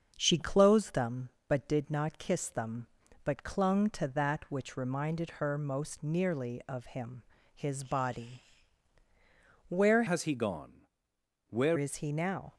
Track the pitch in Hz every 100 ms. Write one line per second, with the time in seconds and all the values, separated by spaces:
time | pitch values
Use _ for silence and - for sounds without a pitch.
0 | _ - - 160 - 196 196 214 - -
1 | 117 127 127 _ _ 143 - 151 143 151
2 | 151 - - 175 - - 113 117 117 _
3 | _ - - 139 - - 190 196 214 -
4 | 139 139 143 156 - 143 - - 127 135
5 | 151 165 170 - 147 147 143 135 156 -
6 | 147 165 185 147 123 120 - 131 - 135
7 | 117 123 - _ _ - 147 135 131 139
8 | 127 120 117 123 _ - _ _ _ _
9 | _ _ _ _ - _ - 175 208 226
10 | 226 170 156 123 110 80 64 - _ _
11 | _ _ _ _ _ 107 143 165 143 -
12 | 151 151 175 165 -